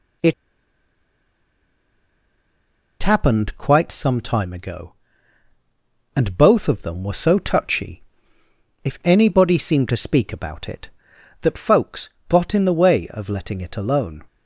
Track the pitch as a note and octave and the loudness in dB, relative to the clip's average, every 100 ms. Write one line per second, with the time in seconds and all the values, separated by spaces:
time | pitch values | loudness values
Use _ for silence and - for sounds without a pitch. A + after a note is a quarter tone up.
0 | _ _ E3 - _ _ _ _ _ _ | _ _ -2 -2 _ _ _ _ _ _
1 | _ _ _ _ _ _ _ _ _ _ | _ _ _ _ _ _ _ _ _ _
2 | _ _ _ _ _ _ _ _ _ _ | _ _ _ _ _ _ _ _ _ _
3 | - G#3+ C#3 A2 G#2+ - - D3 - - | 2 4 4 2 -2 -6 2 2 2 -2
4 | C#3 B2 - A2+ F2+ F2+ F#2 E2 E2 _ | 0 -2 -2 -2 -4 -8 -12 -12 -16 _
5 | _ _ _ _ _ _ _ _ _ _ | _ _ _ _ _ _ _ _ _ _
6 | _ - G#2+ F2+ D3+ A#3 - A2 - E2+ | _ -4 -4 4 4 4 0 -4 -6 -8
7 | G2 - D#3 G3 - - - - E2+ E2+ | -6 -2 0 0 0 -2 -2 -6 -6 -14
8 | - _ _ _ _ _ _ _ C3+ - | -20 _ _ _ _ _ _ _ -10 -4
9 | F3 F#3+ A3 F#3 F3+ F3 - D3 A#2+ A#2+ | 2 4 4 4 2 2 0 0 0 -2
10 | - D3 G#2+ - D#2 - - - - _ | 0 0 -2 -8 -10 -10 -12 -14 -18 _
11 | _ _ _ _ D#3+ - - G3 - - | _ _ _ _ -4 -4 2 2 2 -8
12 | - _ - F3 F3 G3+ F#3+ E3 F#3 B2 | -10 _ 0 0 2 0 2 2 4 2
13 | E2 - G2+ G2+ - F#2+ F2+ - G2+ C#3+ | -2 -10 -6 -6 -6 -8 -6 -6 -2 -2
14 | F#2+ D2+ - _ | -2 -10 -20 _